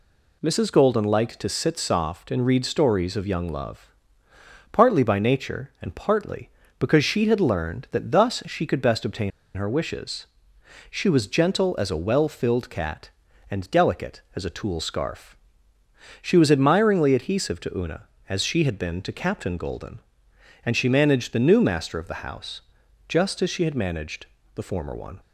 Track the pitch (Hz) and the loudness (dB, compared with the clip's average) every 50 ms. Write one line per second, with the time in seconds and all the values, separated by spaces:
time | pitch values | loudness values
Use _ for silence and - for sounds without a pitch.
0 | _ _ _ _ _ _ _ _ - 156 160 - 226 196 - 165 139 131 117 113 | _ _ _ _ _ _ _ _ -4 -2 0 0 -2 4 6 6 6 6 4 2
1 | 104 104 107 107 117 120 - _ - 101 - - - 170 165 - - - 104 87 | 2 2 2 2 2 -2 -4 _ -6 -6 -6 -2 -4 -4 -4 -4 -2 0 0 0
2 | 80 78 85 - - - 127 127 123 127 127 127 127 - - - 156 123 107 95 | 0 -2 -6 -10 -10 -6 -4 0 2 2 2 2 0 -2 0 2 2 4 4 2
3 | 87 90 92 110 92 98 95 87 87 85 76 71 67 53 - - - _ _ _ | 0 -2 -4 -4 -4 -2 -2 -2 -2 -4 -6 -6 -8 -8 -12 -16 -20 _ _ _
4 | _ _ _ _ _ _ _ - - - - - - _ - - 214 - 208 147 | _ _ _ _ _ _ _ -20 -20 -20 -20 -20 -20 _ 4 6 6 6 6 4
5 | 123 107 101 98 104 117 135 135 - - - - 139 - _ _ - - - - | 4 4 2 2 2 2 0 0 -2 -8 -8 -8 -10 -14 _ _ -10 -10 -10 -6
6 | - - 214 220 - - - - - _ _ _ _ _ _ _ 127 127 - 151 | 0 0 0 0 0 -6 -12 -12 -12 _ _ _ _ _ _ _ 0 4 4 4
7 | 135 - - 208 220 214 226 202 185 123 101 85 82 82 - - - _ - 113 | 4 2 0 0 2 2 2 4 4 2 2 0 -2 -4 -6 -10 -10 _ -6 -6
8 | - 110 127 185 226 247 - - - - - - 165 - 156 139 123 123 113 - | -4 2 4 4 4 4 0 -8 -10 -12 -8 -8 -4 -4 -2 0 2 0 0 0
9 | - 113 - - 107 98 - _ _ _ - 92 101 104 117 156 165 - - - | -4 -8 -4 -4 -6 -6 -6 _ _ _ -8 -6 -6 -2 -2 -4 -4 -4 -8 -10
10 | - - - - - _ _ _ _ _ _ _ _ - - - - - - - | -8 -10 -12 -12 -14 _ _ _ _ _ _ _ _ -20 -20 -20 -20 -12 -10 -2
11 | - 208 156 131 101 98 - - 165 180 185 - 190 185 180 - 101 98 92 78 | 0 2 2 2 2 2 0 0 2 2 2 0 -2 -2 0 -2 -4 -2 -4 -4
12 | 85 104 120 143 156 147 - - - 120 120 123 113 - - - 80 78 76 - | -2 0 2 2 2 0 -2 -2 -2 0 0 0 -2 -6 -8 -6 -6 -6 -8 -10
13 | - - _ _ _ _ _ _ _ - 101 98 90 - - 170 180 131 90 - | -18 -20 _ _ _ _ _ _ _ -8 -8 -8 -6 0 2 2 2 2 0 -4
14 | - - - - _ _ _ 107 95 90 - - - 104 87 80 - - - 90 | -8 -12 -12 -20 _ _ _ -8 -8 -8 -8 -6 -6 -4 -4 -4 -6 -6 -6 -4
15 | 73 55 - - - - - _ _ _ _ _ _ _ _ _ _ _ _ _ | -6 -6 -8 -12 -18 -20 -20 _ _ _ _ _ _ _ _ _ _ _ _ _
16 | - - - - - - - 175 160 135 151 135 135 143 160 196 226 214 202 180 | -20 -20 -20 -14 -4 4 6 6 8 8 6 6 6 4 6 6 4 4 4 4
17 | 151 139 135 123 - - 190 196 - - 90 - - - 85 92 87 80 76 - | 4 4 4 2 2 -2 -4 -4 -2 -4 -8 -6 -8 -8 -6 -6 -6 -6 -8 -12
18 | - _ _ _ _ - 95 101 - - - 170 160 135 101 90 90 87 85 92 | -16 _ _ _ _ -6 -4 -4 -4 -2 0 0 0 0 -2 -4 -6 -6 -6 -6
19 | - - 110 - - 175 202 - - 95 87 85 76 69 64 - - - - - | -8 -8 -10 -4 -4 -4 -4 -4 -4 -6 -6 -4 -6 -6 -8 -8 -12 -14 -16 -18
20 | _ _ _ _ _ _ _ _ _ - - _ _ 120 113 - - 123 127 139 | _ _ _ _ _ _ _ _ _ -20 -20 _ _ -2 -2 0 2 2 4 4
21 | 151 147 139 127 117 - - 117 123 156 202 240 208 117 90 80 - - - 82 | 4 4 2 2 0 -4 -2 0 4 4 6 6 4 2 0 -2 -6 -6 -8 -10
22 | 85 80 78 - - 69 71 - - - - - _ _ _ _ _ _ _ _ | -8 -8 -10 -10 -10 -10 -12 -12 -14 -16 -16 -16 _ _ _ _ _ _ _ _
23 | _ - - 160 190 196 - - 190 170 - - 175 160 147 127 98 90 85 80 | _ -2 0 0 0 0 -2 -4 -4 -4 -2 -2 -2 -2 0 -2 -2 -2 -2 -6
24 | 78 - - - - _ _ _ _ _ _ - 104 - 101 90 76 67 60 57 | -6 -8 -12 -16 -16 _ _ _ _ _ _ -12 -8 -6 -6 -6 -6 -6 -10 -10
25 | 50 50 - - _ _ | -10 -14 -16 -18 _ _